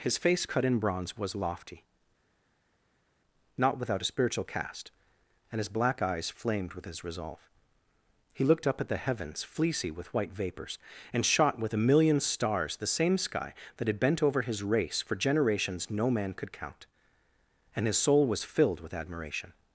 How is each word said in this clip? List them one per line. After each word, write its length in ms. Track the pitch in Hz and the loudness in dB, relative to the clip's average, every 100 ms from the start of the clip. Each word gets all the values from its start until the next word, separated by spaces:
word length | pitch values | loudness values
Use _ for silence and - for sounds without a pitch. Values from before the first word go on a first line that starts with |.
His 160 | - - | -2 0
face 300 | 175 131 | 0 0
cut 200 | - 139 | 0 0
in 140 | 131 120 | 2 2
bronze 380 | 104 92 90 - | 2 -2 -6 -6
was 180 | 98 | -6
lofty, 480 | 104 87 85 - 87 _ _ _ _ _ _ _ _ _ _ _ _ _ _ _ _ _ - | -2 -4 -4 -12 -20 _ _ _ _ _ _ _ _ _ _ _ _ _ _ _ _ _ 0
not 220 | 131 135 | 0 0
without 240 | 120 95 | -2 -2
a 80 | - | -2
spiritual 340 | - 123 - | 0 0 0
cast, 460 | - - 78 - - _ _ _ _ _ _ | -4 -6 -6 -10 -16 _ _ _ _ _ _
and 80 | 113 | -6
his 80 | 98 | -4
black 340 | 107 123 135 | 0 0 2
eyes 280 | 92 85 - | -2 -2 -6
flamed 440 | - 113 107 90 | -4 -2 -2 -4
with 100 | 90 | -8
his 200 | 87 82 | -12 -10
resolve. 340 | 87 82 80 - _ _ _ _ _ _ _ _ _ | -8 -8 -8 -12 _ _ _ _ _ _ _ _ _
He 120 | - | -2
looked 220 | 135 160 143 | 2 4 2
up 140 | - | -2
at 80 | 110 | -2
the 80 | 98 | -2
heavens, 480 | - 117 76 76 | -2 -2 -4 -8
fleecy 480 | - - - - 85 | -10 -2 0 0 -4
with 200 | 82 - | -6 -4
white 200 | 117 98 | -2 -2
vapors, 480 | 92 95 - - - - - - | -4 -4 -4 -12 -12 -16 -20 -4
and 100 | 120 | -2
shot 360 | 110 - 151 117 | 2 4 4 4
with 120 | 110 | -2
a 160 | 110 117 | 2 6
million 300 | 147 160 147 | 6 6 4
stars, 580 | - - 113 98 78 - | 0 0 0 2 0 -4
the 120 | 143 | -4
same 300 | - 165 185 | 0 2 2
sky 360 | - - - - - - | 0 -4 -6 -12 -20 -2
that 100 | 110 | -2
had 140 | 104 | 2
bent 200 | 131 165 | 2 4
over 220 | 147 131 | 2 2
his 220 | 123 104 | -2 -4
race 360 | 101 110 82 - | 0 0 0 -4
for 140 | - | -4
generations 760 | 95 135 151 123 104 - 90 - | -2 2 2 2 0 -2 -4 -4
no 180 | 104 123 | 0 2
man 240 | 117 98 | 2 -2
could 180 | 92 - | -6 -10
count, 360 | - 73 - - _ _ _ _ _ _ _ _ - | -10 -12 -14 -20 _ _ _ _ _ _ _ _ -2
and 100 | 110 | 0
his 120 | 101 | 2
soul 280 | - 143 135 | 6 6 4
was 160 | 101 | 0
filled 380 | - - 131 80 | -2 2 2 2
with 120 | 82 | -6
admiration. 600 | 85 80 85 78 - 95 - _ | -8 -8 -8 -8 -8 -10 -20 _